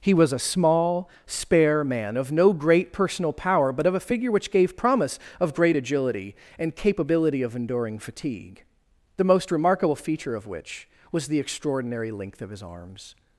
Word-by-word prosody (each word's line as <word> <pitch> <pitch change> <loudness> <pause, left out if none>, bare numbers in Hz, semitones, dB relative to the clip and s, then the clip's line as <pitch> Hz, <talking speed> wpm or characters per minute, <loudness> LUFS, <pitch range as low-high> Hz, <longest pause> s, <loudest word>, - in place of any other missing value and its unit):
He 195 -1 +4
was 165 -4 +5
a 130 - -3
small, 175 +3 +2 0.2
spare 150 -4 +3
man, 120 -5 -4
of 135 +1 -3
no 175 +6 +6
great 165 +2 +3
personal 185 -4 -1
power, 165 -4 +1
but 155 +4 -3
of 180 - +4
a 190 - 0
figure 245 +4 -2
which 205 -2 0
gave 185 -1 +3
promise 250 +5 +1 0.2
of 175 -4 0
great 170 +1 +3
agility 125 -8 -3 0.2
and 165 -1 -4
capability 165 -7 +1
of 120 -1 -4
enduring 120 -2 -4
fatigue, - - -10 0.5
the 190 - +2
most 185 0 +3
remarkable 175 -1 +2
feature 155 -6 -5
of 105 - -8
which - - -12 0.2
was 165 -5 -3
the 155 0 0
extraordinary 120 -5 -4
length 100 -2 -12
of - - -11
his 105 -2 -14
arms. 90 +3 -17
155 Hz, 175 wpm, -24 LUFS, 125-180 Hz, 0.5 s, no